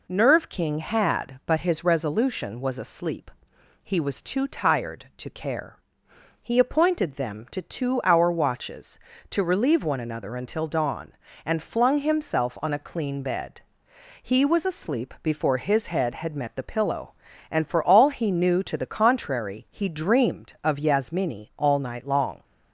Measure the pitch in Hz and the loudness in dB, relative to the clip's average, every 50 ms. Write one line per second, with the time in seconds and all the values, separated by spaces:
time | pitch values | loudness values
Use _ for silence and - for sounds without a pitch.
0 | _ - 180 190 220 254 311 330 - _ - - 170 151 147 156 156 - 214 226 | _ -4 0 2 6 6 6 4 2 _ -6 -4 -2 -2 -2 -4 -4 -2 -2 0
1 | 202 160 120 - - - 131 131 _ - 160 156 - 180 160 - - 175 170 160 | 2 2 0 -2 -4 -8 -14 -12 _ -2 -2 0 0 -2 -2 0 2 2 2 2
2 | 160 151 151 202 254 269 - - - 101 104 123 131 135 123 131 113 - - - | 0 -2 0 0 0 0 -2 -4 -6 -6 -6 -4 -4 -4 -4 -4 -4 -4 -4 -2
3 | 175 170 120 - _ - - _ _ _ _ _ _ _ _ _ _ - 202 170 | -4 -4 -4 -6 _ -20 -20 _ _ _ _ _ _ _ _ _ _ -2 -2 0
4 | 143 143 139 - _ - - 269 269 269 - - - 175 156 131 98 80 80 - | 0 0 -4 -2 _ -2 -2 -2 -2 -4 -6 -2 0 0 0 0 -2 -6 -10 -12
5 | - - _ - - - _ - - 143 123 101 - - - _ _ _ _ _ | -16 -20 _ -14 -14 -14 _ -8 -6 -6 -6 -6 -8 -12 -20 _ _ _ _ _
6 | _ _ - - - _ _ _ _ - 240 247 247 247 - 311 339 370 349 - | _ _ -20 -20 -20 _ _ _ _ 0 2 2 2 4 4 2 2 2 2 0
7 | 190 151 135 - 131 110 101 107 120 - - 190 175 _ - - 254 247 262 254 | -2 -4 -2 -6 -6 -6 -6 -10 -12 -8 -8 -10 -4 _ -4 -2 0 0 0 0
8 | - 185 175 165 170 175 175 165 151 131 123 - - - 78 73 - - - - | 4 4 4 6 4 2 2 0 0 0 0 -4 -8 -10 -10 -8 -8 -8 -10 -10
9 | - - - - - - - - 185 165 180 196 233 285 320 294 190 156 139 127 | -14 -20 -20 -20 -10 -4 -2 -2 0 2 2 2 4 2 2 2 2 -2 -2 -2
10 | 120 120 113 117 110 101 120 127 127 - - 160 156 151 147 160 156 143 117 76 | -4 -6 -6 -8 -8 -6 -6 -6 -6 -6 -4 -4 -4 -2 0 0 0 0 -2 -4
11 | 78 - _ _ _ - - - - - 165 160 - - - 226 240 262 285 294 | -8 -14 _ _ _ -20 -20 -12 -4 -4 -2 -2 -4 -4 0 2 2 4 2 2
12 | 277 302 311 311 294 - - 135 123 127 - - - 151 147 143 _ - - 175 | 2 0 0 0 0 0 0 0 0 0 -4 -6 -4 -4 -4 -4 _ -8 -6 -4
13 | 151 143 139 139 131 131 117 90 65 65 _ - - _ _ _ _ _ _ - | -4 -2 -4 -4 -4 -4 -4 -4 -6 -8 _ -20 -20 _ _ _ _ _ _ -20
14 | - - - - _ - 247 254 277 285 330 339 330 381 359 - - - 147 113 | -20 -20 -20 -20 _ 0 2 2 4 4 2 0 0 0 -2 -2 -2 -2 -4 -6
15 | 127 _ - - - 160 151 - - 147 127 127 - 175 208 220 - - 175 151 | -6 _ -12 -6 -4 -4 -2 0 0 0 0 0 0 0 0 0 0 0 -2 0
16 | 127 120 120 - 160 165 151 147 127 113 _ - - - - 214 214 175 107 76 | 0 -2 -2 -4 -8 -6 -6 -6 -8 -6 _ -10 -10 -4 -2 -2 0 0 -2 -4
17 | 65 - _ _ _ - - - - _ - 160 156 - - 170 - - 185 208 | -8 -12 _ _ _ -20 -20 -20 -16 _ -2 -2 -2 0 0 4 6 8 10 10
18 | 262 294 277 - 233 208 185 170 175 180 175 185 190 - - - 139 - - - | 8 6 4 0 0 2 2 2 4 4 2 2 0 -2 -4 -4 -4 -6 0 4
19 | 214 175 170 - - - 135 120 110 101 98 110 - _ _ - 202 190 156 151 | 4 4 4 2 -2 -2 -4 -2 -2 -6 -8 -10 -14 _ _ -4 -4 -4 -2 -2
20 | 156 180 226 269 254 180 107 87 104 - - _ - 156 143 139 147 151 143 139 | 0 2 4 4 4 2 0 -4 -10 -16 -16 _ -2 -2 -2 0 2 2 2 2
21 | 131 - 165 185 196 160 117 101 107 _ _ - 147 147 143 143 139 123 120 123 | 0 -2 -2 -2 -2 -2 -4 -8 -14 _ _ 0 2 2 2 2 -2 -4 -8 -8
22 | 107 139 139 143 131 104 82 - _ _ _ _ _ _ | -4 -2 0 0 0 -2 -6 -14 _ _ _ _ _ _